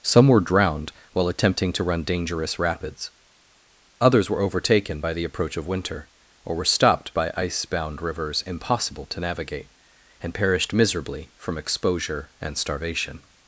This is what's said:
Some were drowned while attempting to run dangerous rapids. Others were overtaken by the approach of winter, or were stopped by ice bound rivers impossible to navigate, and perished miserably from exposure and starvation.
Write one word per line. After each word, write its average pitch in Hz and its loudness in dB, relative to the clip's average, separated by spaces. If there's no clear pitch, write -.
Some 131 8
were 123 8
drowned 85 2
while 90 0
attempting 92 2
to - -4
run 85 0
dangerous 82 -4
rapids. 82 -4
Others 120 6
were 101 0
overtaken 98 0
by 82 -4
the 85 -4
approach 80 -4
of 78 -6
winter, 92 -6
or 85 -4
were 87 -4
stopped - 2
by 82 -2
ice 92 -4
bound 78 -4
rivers 78 -4
impossible - -4
to - -10
navigate, 85 -6
and 87 -6
perished 95 0
miserably 80 0
from 85 -6
exposure 78 -2
and 76 -6
starvation. 78 -6